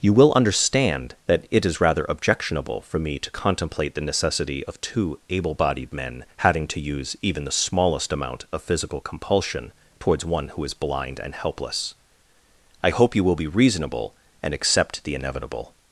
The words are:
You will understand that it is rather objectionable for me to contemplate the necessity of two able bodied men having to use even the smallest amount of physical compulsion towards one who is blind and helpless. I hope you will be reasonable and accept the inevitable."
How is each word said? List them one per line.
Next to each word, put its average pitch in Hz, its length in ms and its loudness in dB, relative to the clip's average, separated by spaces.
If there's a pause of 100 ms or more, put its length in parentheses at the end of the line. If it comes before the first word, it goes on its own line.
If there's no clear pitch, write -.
You 101 100 6
will 135 220 8
understand 104 760 2 (140)
that 85 240 2
it 110 120 4
is 85 160 -2
rather 80 300 2
objectionable - 720 -2
for - 160 -6
me 78 220 -2
to - 100 -6
contemplate 80 640 -2
the 76 80 -6
necessity 73 640 -2
of - 160 -12
two 87 380 -2 (100)
able 87 240 -2
bodied 67 400 -2
men 62 320 -8 (120)
having 80 320 2
to - 100 -6
use 71 420 -6
even 73 240 -2
the 69 60 -6
smallest 90 600 0
amount 67 400 -4
of 78 120 -6
physical - 380 -4
compulsion - 720 -2 (240)
towards 80 260 2
one 80 260 -2
who - 140 -6
is 69 120 -6
blind 67 440 -4
and 80 140 -10
helpless. - 600 -6 (880)
I 90 80 4
hope 120 240 4
you 98 80 4
will 90 120 4
be 78 120 -2
reasonable 78 640 2 (300)
and 73 100 -2
accept - 500 0
the 73 120 -4
inevitable." 67 580 -8 (180)